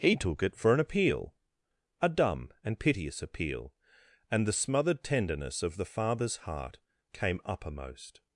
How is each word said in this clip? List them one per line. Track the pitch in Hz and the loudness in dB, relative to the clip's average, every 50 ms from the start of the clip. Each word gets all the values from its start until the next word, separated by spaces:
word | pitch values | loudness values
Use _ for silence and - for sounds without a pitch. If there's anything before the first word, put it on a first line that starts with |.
He | - 170 220 | 6 4 4
took | - - 92 76 - | 4 2 -2 0 0
it | 95 95 - | -2 -2 -2
for | - - 110 120 | 4 4 6 6
an | 147 | 6
appeal, | 156 - - 202 190 147 73 58 50 - _ _ _ _ _ _ _ _ _ _ _ _ _ _ | 2 0 0 2 2 2 2 0 -4 -10 _ _ _ _ _ _ _ _ _ _ _ _ _ _
a | - 175 | 0 0
dumb | 160 190 156 110 78 64 62 - - _ - | 4 4 2 2 2 -2 -6 -12 -16 _ -4
and | 107 113 - | -4 -4 2
piteous | - - - 101 80 71 - - | 2 2 2 2 -2 -6 -6 -8
appeal, | - - - - 85 73 65 58 58 65 _ _ _ _ _ - _ _ _ _ _ _ | -10 -10 -4 -4 -4 -2 -2 -6 -8 -12 _ _ _ _ _ -20 _ _ _ _ _ _
and | 113 110 110 | 0 2 2
the | 104 | 2
smothered | 104 - - - 135 139 147 170 165 - - | 0 0 0 2 2 2 2 2 0 -2 -2
tenderness | - 147 127 104 82 78 71 71 64 - - | 0 0 0 2 0 -2 -4 -4 -6 -4 -2
of | - 85 76 | -4 -4 -2
the | 98 90 | -4 -6
father's | - - 113 110 113 120 117 120 113 - | -4 -2 -2 0 0 0 0 0 -4 -4
heart | - - - 78 73 65 64 - _ _ _ _ _ _ _ - | -6 -6 -8 -6 -6 -6 -10 -12 _ _ _ _ _ _ _ -8
came | - - 95 90 90 _ | -2 0 0 0 -2 _
uppermost. | - 95 - - 78 73 71 67 65 64 - - - _ - _ _ _ | -6 -6 -6 -6 -10 -8 -8 -10 -10 -12 -14 -18 -20 _ -20 _ _ _